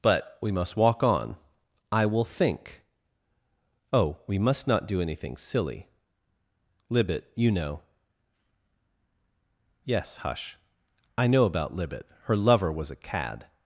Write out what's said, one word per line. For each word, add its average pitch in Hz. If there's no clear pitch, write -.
"But -
We 104
must 90
walk 113
on. 69
I 107
will 113
think! -
Oh, 82
we 98
must 123
not 113
do 98
anything 80
silly. 76
Libet, 98
you 117
know"" 76
Yes, 120
hush; -
I 123
know 127
about 80
Libet, 80
her 113
lover 101
was 78
a 67
cad." 58